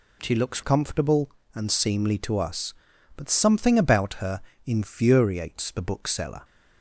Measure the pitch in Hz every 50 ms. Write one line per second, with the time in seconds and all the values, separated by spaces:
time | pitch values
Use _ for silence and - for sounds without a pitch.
0 | _ _ _ _ - - 123 113 123 - - - - - 139 143 151 - - -
1 | 143 143 151 147 143 - _ _ _ _ _ 113 107 104 - - - 110 101 104
2 | 104 107 107 95 - - 110 101 87 - - - - - - _ _ _ _ _
3 | _ _ - - 147 - - - - 214 220 208 - 247 240 233 175 139 120 101
4 | 95 101 - - 101 95 95 92 - - _ _ _ - 117 110 101 - - -
5 | 117 120 131 131 120 101 92 87 82 82 _ - - - - 95 90 95 98 -
6 | _ - - - 85 67 - - - _ _ _ _ _ _ _